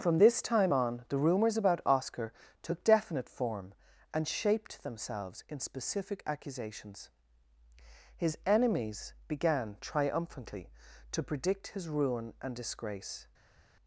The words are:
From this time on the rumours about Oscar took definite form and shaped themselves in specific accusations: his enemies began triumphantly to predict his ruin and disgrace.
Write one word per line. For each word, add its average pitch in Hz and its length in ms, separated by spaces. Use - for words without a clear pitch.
From 165 160
this 208 260
time 196 320
on 123 360
the 143 100
rumours 196 400
about 185 260
Oscar 127 480
took - 240
definite 214 460
form 101 440
and 156 160
shaped - 560
themselves 107 640
in 147 100
specific - 680
accusations: 120 840
his 160 220
enemies 202 680
began 127 540
triumphantly 143 880
to 160 100
predict 165 460
his 175 200
ruin 127 540
and 131 120
disgrace. 107 720